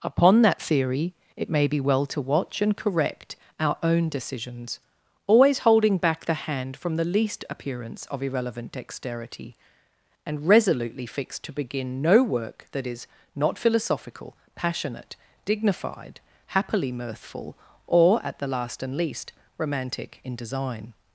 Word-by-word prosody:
Upon 190 +7 +6
that 215 -7 +5
theory 140 +3 0 0.2
it - - -5
may 145 -2 +3
be 150 0 -1
well 135 0 +2
to 145 - -3
watch 150 +10 -1
and 210 0 +3
correct 175 -8 -2 0.2
our 150 -2 +2
own 165 0 +3
decisions, 125 -4 -6 0.5
always 260 +5 +7
holding 220 -4 +5
back 165 -1 0
the 160 -4 -1
hand 130 -3 -4
from 170 -3 -4
the 165 - +1
least 205 +4 0
appearance 125 -4 -8
of 140 -1 -6
irrelevant 125 -3 -4
dexterity, 120 -2 -9 0.7
and 150 +2 -5
resolutely 130 - +4
fixed 135 +3 -7
to 155 - -8
begin 135 -2 -5
no 190 +10 +7
work 120 - -3
that 135 -2 -4
is 120 -1 -7 0.3
not 145 +2 0
philosophical, 230 -1 -1 0.2
passionate, 170 -7 -4 0.3
dignified, 210 -1 -2 0.3
happily 190 - 0
mirthful, 120 -3 -9 0.3
or, 175 +6 +6
at - - -6
the 140 - -4
last 125 -2 -4
and 130 +1 -5
least, 170 -1 -3 0.3
romantic 140 -5 -4
in 125 -1 -7
design. 120 -2 -6
145 Hz, 140 wpm, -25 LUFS, 130-175 Hz, 0.7 s, always